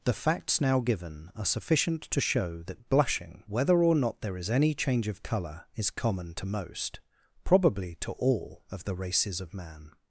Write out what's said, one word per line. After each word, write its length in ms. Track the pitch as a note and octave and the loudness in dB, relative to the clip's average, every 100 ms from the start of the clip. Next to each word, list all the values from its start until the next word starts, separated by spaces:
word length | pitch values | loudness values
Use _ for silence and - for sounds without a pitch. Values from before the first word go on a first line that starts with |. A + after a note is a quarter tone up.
The 100 | - | 0
facts 460 | - D#3 F3+ - - | 0 0 0 -2 0
now 200 | C3+ C3 | 2 2
given 500 | A#2+ G2 E2+ D#2 D#2+ | 2 0 -4 -10 -12
are 100 | - | -6
sufficient 560 | G#2 A2 - D#3 - D#3+ - | -4 -4 2 2 2 -4 -2
to 100 | C#3 | -2
show 440 | - A#2+ F2+ E2+ | 0 0 0 -4
that 260 | E2 F#2 - | -10 -12 2
blushing, 540 | C#3 C#3 - - - | 2 4 -2 -6 -16
whether 380 | - A2 D3 F3 | -6 -2 4 4
or 100 | E3+ | 6
not 280 | D#3+ B2 - | 4 2 -2
there 140 | G#2 | -6
is 140 | F2+ F2 | -4 0
any 240 | B2 D3+ | 2 2
change 340 | D3 - B2 G#2+ | 2 0 0 0
of 140 | G#2 | -6
colour, 460 | - G#2+ E2 D#2 - | -4 -2 -2 -10 -12
is 160 | - G#2 | -6 -4
common 420 | - A#2 F#2+ F2 | 0 0 0 -4
to 120 | E2 G2 | -6 -4
most, 540 | G#2 F2 - - - _ _ _ - | -4 -4 -8 -8 -10 _ _ _ -4
probably 520 | - F#3 F3+ G2+ F2+ E2+ | 4 6 6 2 -6 -6
to 140 | - | -8
all, 500 | - C3 A2 - - _ | 0 2 2 -2 -14 _
of 140 | F#2+ | -8
the 100 | - | -6
races 440 | F2+ F#2 F2+ G#2 F2+ | -4 -2 -2 -2 -4
of 140 | F2+ | -8
man. 380 | F#2+ E2+ D#2 D#2 - _ | -8 -10 -14 -18 -20 _